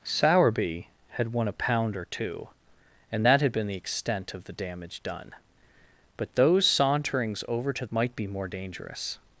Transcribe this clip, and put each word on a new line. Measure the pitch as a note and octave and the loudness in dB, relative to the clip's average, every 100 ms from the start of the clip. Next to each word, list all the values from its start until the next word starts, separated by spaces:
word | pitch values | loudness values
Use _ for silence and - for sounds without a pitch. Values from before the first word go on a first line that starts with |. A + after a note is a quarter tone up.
Sowerby | - - D3+ F3+ C3+ A2 F#2+ E2 - _ _ | -4 2 6 6 6 4 -2 -4 -10 _ _
had | - A#2 | -4 -2
won | A#2 A2 | 0 -2
a | |
pound | - - A#2 A2+ | -2 0 2 0
or | G2 | -4
two, | F2 - G#2+ E2 D#2 _ _ _ _ _ _ | -8 -6 -6 -6 -12 _ _ _ _ _ _
and | A2 | 2
that | A2+ C#3 | 6 6
had | C#3+ | 4
been | A2+ G#2 | 0 -4
the | |
extent | F#2+ - - - G#2 - | -6 -6 -4 -2 -4 -4
of | F#2+ | -12
the | - | -12
damage | E2+ F#2 F2+ E2+ - | -8 -8 -8 -12 -10
done. | F#2 E2+ - - _ _ _ _ _ _ _ - | -8 -8 -12 -20 _ _ _ _ _ _ _ -8
But | G#2 - | -2 4
those | C#3 F#3+ F#3+ | 6 6 4
saunterings | - C3+ D3 C#3+ C3 A2+ G2+ - | 4 2 2 0 -2 -2 -4 -4
over | A#2 C3+ | -2 -2
to | C3 A2+ | -4 -2
might | A2+ B2 - | 0 0 -2
be | G2+ | -4
more | G2 F#2+ | -4 -4
dangerous. | F#2 F#2+ F2 - - - - _ _ | -6 -8 -10 -12 -10 -10 -10 _ _